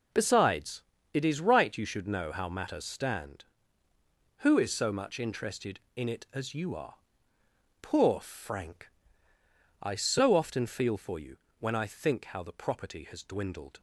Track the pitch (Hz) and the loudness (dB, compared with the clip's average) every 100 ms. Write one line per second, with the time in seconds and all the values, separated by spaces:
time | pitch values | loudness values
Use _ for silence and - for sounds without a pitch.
0 | _ - 226 240 143 80 - - _ _ | _ 0 6 6 6 4 -6 -14 _ _
1 | _ 151 156 147 180 247 160 - 104 104 | _ 0 2 2 4 6 4 -2 -6 -4
2 | 95 98 80 95 90 92 90 87 - - | -2 -2 -2 -4 -4 -4 -6 -8 -10 -4
3 | 135 98 71 71 - _ _ _ _ _ | -2 -2 -6 -16 -20 _ _ _ _ _
4 | _ _ _ _ 285 294 120 - 113 98 | _ _ _ _ 6 6 4 0 0 -2
5 | 101 - 117 101 107 - 101 95 _ - | -6 -4 -4 -4 -8 -6 -10 -12 _ -6
6 | 120 117 - 135 135 143 175 90 67 - | -6 -6 -8 -10 -8 -6 -6 -6 -10 -16
7 | _ _ _ _ _ _ _ _ - 302 | _ _ _ _ _ _ _ _ 0 4
8 | 190 85 - - - 101 82 - - _ | 4 4 -6 -16 -6 -6 -6 -14 -20 _
9 | _ _ _ _ _ _ _ _ - - | _ _ _ _ _ _ _ _ -8 -4
10 | - - 269 175 - 131 117 - 123 104 | 0 4 6 6 2 -2 -2 0 0 0
11 | - 85 67 - _ _ 110 113 107 - | -4 -8 -8 -16 _ _ -2 0 -2 -2
12 | 160 113 - 95 90 - - 127 - 82 | 0 0 -4 -10 -10 -6 -4 -4 -8 -12
13 | - - - 98 98 80 69 - | -14 -16 -8 -6 -4 -6 -12 -16